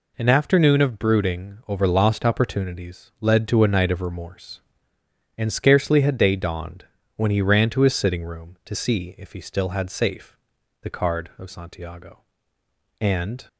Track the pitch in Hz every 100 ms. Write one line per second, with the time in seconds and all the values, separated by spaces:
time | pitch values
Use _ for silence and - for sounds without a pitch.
0 | _ - 117 135 - 180 156 143 139 110
1 | 110 110 95 87 98 101 - 98 95 90
2 | 104 - 123 - 123 101 92 87 87 90
3 | _ _ 107 110 110 113 107 98 92 90
4 | 90 87 85 87 - - _ _ _ _
5 | _ _ _ - 113 - 139 139 - 151
6 | 139 127 98 98 90 82 82 87 - _
7 | _ - 107 101 98 104 113 135 135 -
8 | 95 87 85 82 82 92 - 104 - 107
9 | 87 - 90 90 - - 92 95 90 -
10 | 107 92 - _ _ _ _ _ - -
11 | 87 82 82 - 98 - 85 - 85 85
12 | 87 - _ _ _ _ _ _ _ _
13 | 104 92 90 127 -